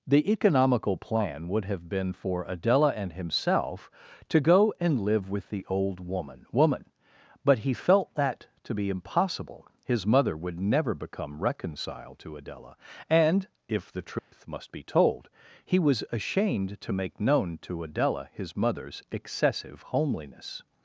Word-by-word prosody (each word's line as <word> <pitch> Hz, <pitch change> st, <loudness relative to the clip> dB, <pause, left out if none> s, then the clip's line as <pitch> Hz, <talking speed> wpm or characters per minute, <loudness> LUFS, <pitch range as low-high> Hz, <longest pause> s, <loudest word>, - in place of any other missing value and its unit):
The 145 Hz, +9 st, +5 dB
economical 130 Hz, -, +4 dB
plan 85 Hz, -8 st, -3 dB
would 100 Hz, +2 st, -1 dB
have 95 Hz, -4 st, -5 dB
been 95 Hz, +1 st, -2 dB
for 90 Hz, -1 st, -3 dB
Adela 120 Hz, -, +3 dB
and 100 Hz, -8 st, -6 dB
himself 85 Hz, -2 st, -1 dB, 0.4 s
to 160 Hz, -, +6 dB
go 185 Hz, +8 st, +6 dB
and 165 Hz, -9 st, +2 dB
live 105 Hz, -1 st, 0 dB
with 100 Hz, -1 st, -5 dB
the 100 Hz, -3 st, -4 dB
old 95 Hz, -1 st, -1 dB
woman 90 Hz, -4 st, -7 dB
woman, -, -, +3 dB, 0.6 s
but 140 Hz, -4 st, +6 dB
he 130 Hz, +4 st, 0 dB
felt 190 Hz, +7 st, +3 dB
that 140 Hz, -4 st, -1 dB, 0.2 s
to -, -, -5 dB
be 100 Hz, -2 st, -2 dB
impossible. 95 Hz, -2 st, -2 dB, 0.2 s
His 115 Hz, -6 st, -1 dB
mother 130 Hz, -, +4 dB
would 85 Hz, +2 st, -7 dB
never 100 Hz, +3 st, +1 dB
become 75 Hz, -1 st, -9 dB
reconciled 75 Hz, -3 st, -5 dB
to 75 Hz, -1 st, -12 dB
Adela, 70 Hz, -, -15 dB, 0.3 s
and, 165 Hz, +6 st, +4 dB, 0.2 s
if -, -, -4 dB
the -, -, -6 dB
truth -, -, -11 dB
must -, -, -11 dB
be -, -, -11 dB
told, -, -, +2 dB, 0.4 s
he 185 Hz, -, +3 dB
was 140 Hz, -10 st, +3 dB
ashamed 105 Hz, -, -1 dB
to -, -, -4 dB
make 95 Hz, -1 st, -3 dB
known 105 Hz, -, +2 dB
to 85 Hz, -2 st, -7 dB
Adela 75 Hz, -2 st, -1 dB
his -, -, -8 dB
mother's -, -, -2 dB
excessive -, -, -2 dB
homeliness. 80 Hz, -, -3 dB
100 Hz, 155 wpm, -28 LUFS, 90-140 Hz, 0.6 s, to